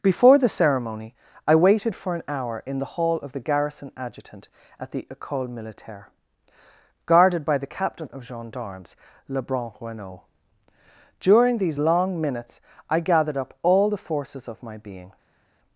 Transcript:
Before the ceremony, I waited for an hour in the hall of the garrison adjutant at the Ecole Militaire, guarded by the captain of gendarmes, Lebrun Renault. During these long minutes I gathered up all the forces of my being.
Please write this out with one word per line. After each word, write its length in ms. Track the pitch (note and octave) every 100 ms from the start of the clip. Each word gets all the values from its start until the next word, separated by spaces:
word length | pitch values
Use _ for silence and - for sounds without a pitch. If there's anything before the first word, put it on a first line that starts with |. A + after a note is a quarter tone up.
Before 380 | G3 F3+ B3 C#4
the 100 | B3+
ceremony, 640 | - D#3+ C3 A#2 A2 A2 _ _ - -
I 60 |
waited 420 | D#3+ F#3 G#3+ A#3
for 200 | - F#3
an 80 | E3+ -
hour 360 | C#3+ B2 A2
in 140 | - C3+
the 180 | C3+ -
hall 200 | E3 E3
of 140 | C#3+
the 60 | C3+
garrison 520 | B2 D3 D3 - C#3+
adjutant 540 | - B2 - - G2+ - _ - -
at 100 | C3+
the 160 | C3+ -
Ecole 360 | C3+ - C#3 B2+
Militaire, 640 | A#2+ A2 - - G2+ - _ _ _ _ _ - _ _ _
guarded 400 | - E3+ F#3 F3
by 140 | D3 C#3+
the 80 | C3+
captain 420 | - F#3+ - D3
of 140 | C3+
gendarmes, 680 | A#2+ A#2+ A#2 B2 G#2+ F#2+ F#2 - - _ -
Lebrun 460 | C3+ B2 C3 A#2 -
Renault. 440 | A#2 A2+ F#2+ F#2 _ _ _ _ _ _ _ - _ _
During 400 | F#3 A3 B3 A#3
these 200 | F3+ C#3+
long 440 | D3+ F3 F#3 F3
minutes 400 | D#3 B2 A#2+ - _ - _
I 120 | E3
gathered 340 | E3 E3 D3+ C3+
up 200 | C3 -
all 280 | F3+ F#3+ G#3
the 140 | G3+
forces 440 | - D3+ C3+ C3+ -
of 160 | A2
my 140 | A#2 G#2+
being. 340 | G#2+ F#2 F2+ _ _ _ _ _ _